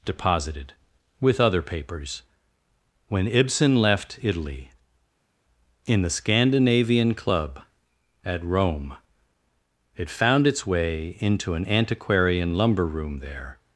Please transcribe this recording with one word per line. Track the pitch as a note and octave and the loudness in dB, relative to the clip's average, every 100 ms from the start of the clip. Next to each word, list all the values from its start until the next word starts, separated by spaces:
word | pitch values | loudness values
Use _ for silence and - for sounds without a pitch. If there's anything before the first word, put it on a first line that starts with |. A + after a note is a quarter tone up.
Deposited, | - - F#2+ E2+ D#2 C#2 C2+ _ _ _ _ _ | -8 -2 0 0 -2 -10 -14 _ _ _ _ _
with | C3 B2 | 0 4
other | A#2 F#2 | 2 2
papers, | - E2+ C#2+ E2 C#2 - _ _ _ _ _ _ _ _ _ | -2 -8 -8 -12 -10 -14 _ _ _ _ _ _ _ _ _
when | G2 G2+ | -2 2
Ibsen | A#2+ C3 - D3 B2+ | 2 2 2 4 4
left | G#2+ G2+ - - | 4 2 -2 -6
Italy, | A2 E2+ D2 C2+ B1+ _ _ _ _ _ _ _ _ _ _ _ - | -4 -4 -6 -12 -16 _ _ _ _ _ _ _ _ _ _ _ 0
in | G#2+ | 2
the | F2 | 2
Scandinavian | - - A2 B2+ C3+ B2+ A#2+ A#2 A#2+ A#2 | -2 0 2 4 4 4 4 4 2 2
club, | A2 - F2+ D2+ C#2+ - _ _ _ _ _ | 0 -2 -2 -2 -10 -20 _ _ _ _ _
at | - F2 | -8 -6
Rome, | E2+ F#2 F#2 D#2 C#2+ - _ _ _ _ _ _ _ _ _ - | -2 0 0 -2 -8 -14 _ _ _ _ _ _ _ _ _ -12
it | E2+ | -10
found | - A#2 C#3 C#3+ | 0 2 4 2
its | C#3 G2+ | 0 -2
way | F2 E2 D#2+ E2 F2 | -2 0 -4 -8 -4
into | G#2 G2+ - | 0 0 -2
an | E2 F2+ | -4 0
antiquarian | G#2+ A2+ A#2 - G2 F#2 F2+ E2+ | 0 0 -4 0 2 4 2 0
lumber | E2+ A#2 F#2+ E2+ | 0 2 2 -2
room | D#2 D2+ C#2+ | -4 -8 -8
there. | C2 C2+ C2+ - _ | -10 -12 -14 -18 _